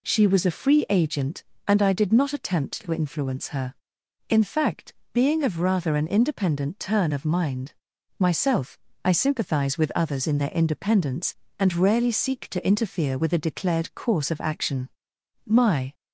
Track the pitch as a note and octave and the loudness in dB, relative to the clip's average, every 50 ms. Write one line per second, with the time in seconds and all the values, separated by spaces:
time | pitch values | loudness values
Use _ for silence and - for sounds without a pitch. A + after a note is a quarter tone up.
0 | _ - - A3 G#3+ F#3+ F#3+ F#3 F3+ F#3 - - - C4+ D4 D4+ C4+ - - F#3 | _ -4 2 2 4 4 4 2 2 0 -4 0 2 2 2 2 2 2 2 2
1 | E3 D3+ - D3 C3 C3+ - - _ - - - _ - G3+ G3 G3+ G3 F#3+ F3+ | 2 0 0 -2 -4 -4 -4 -8 _ -20 -20 -8 _ 2 2 4 4 2 2 2
2 | G#3+ F3+ G#3+ A#3+ C#4 C#4 - C#4+ - - F#3 D#3+ C#3 - - - - - E3 D#3+ | 2 4 4 2 2 2 -4 -8 -4 -2 -2 -2 -2 -4 -8 -10 -6 -4 -2 -2
3 | D#3 C#3+ - D3+ C#3 C3+ C3 B2+ - - - C#3 C3 B2+ - _ _ _ _ _ | -2 -4 -2 -4 -4 -4 -4 -6 -8 -6 -6 -6 -6 -6 -8 _ _ _ _ _
4 | _ _ _ _ _ _ A3 A3 G#3 - - D4+ D#4 G#3 - - _ - _ - | _ _ _ _ _ _ 2 2 2 2 0 0 0 0 -2 -4 _ -20 _ -20
5 | - _ _ A#3+ B3+ C#4+ D#4 D#4+ D4+ A3+ E3+ D#3+ F3 F#3 F#3+ F#3 E3 E3 D3+ D3+ | -20 _ _ 0 2 2 2 0 0 -2 0 0 0 0 0 0 0 0 0 0
6 | D3+ - G3 G#3+ A#3+ D4+ - - G3+ E3+ D3 C#3 C#3 C#3 F3+ _ - F#3 G#3+ G#3+ | 0 2 2 2 2 2 0 -2 0 0 0 0 -2 -6 -6 _ -6 -2 0 0
7 | F3+ D3+ D3 C#3 C#3+ D3+ E3 F3+ F3 D3 C3 B2+ B2+ - _ _ _ _ _ _ | 0 0 -2 -2 -2 0 0 0 -2 -2 -4 -6 -8 -10 _ _ _ _ _ _
8 | _ _ _ _ F#3 F3+ E3+ - - C#4 B3+ D#3+ B2+ - - _ _ - - _ | _ _ _ _ 0 0 0 0 0 0 0 0 -2 -6 -12 _ _ -20 -20 _
9 | _ F#3+ F3+ - - C4+ C4+ - G3 - D#3+ D3 C#3 C#3 - - D#3 D3 - - | _ 0 0 2 0 0 0 0 -2 -2 0 0 0 -2 0 0 -2 0 0 -2
10 | E3 D3 C#3+ C3+ - D#3+ D3 C#3+ C#3+ - - E3+ E3 D3+ D#3 _ - G3+ A3+ G3+ | -2 0 -2 -4 0 0 0 0 0 0 0 0 0 0 0 _ 0 2 2 2
11 | D#3 C#3 B2+ - - - - - - - _ - G3 F#3+ E3+ E3+ F3+ G3 A3 A#3+ | 2 0 -2 -4 -6 -8 -10 -12 -20 -20 _ 0 0 0 2 2 2 2 2 2
12 | A#3+ B3 A3 - - - C4 - - - - - - F#3 G#3 - A3+ - - - | 0 0 -2 -2 -2 -4 -4 -6 -8 -8 -8 -4 0 2 2 2 0 -4 -2 -2
13 | D#3 C3+ C3 C3 E3 D3+ F3 D#3 - D#3+ - - - F#3 E3+ E3 D#3+ - _ - | -2 -2 0 0 0 0 0 0 -2 -4 -4 -2 -2 0 0 0 -2 -4 _ -6
14 | - - G#3+ D#3 D3 - D#3+ D#3 - D#3+ D3 - - - C#3 C3 B2+ - _ _ | -2 0 0 0 0 -2 -4 -4 -4 -6 -4 -4 -4 -4 -4 -4 -6 -8 _ _
15 | _ _ _ _ _ _ _ _ _ - G#3+ B3 B3 A3 E3 C3+ C3 C3+ - _ | _ _ _ _ _ _ _ _ _ 2 2 4 4 4 2 0 -2 -6 -10 _
16 | _ _ | _ _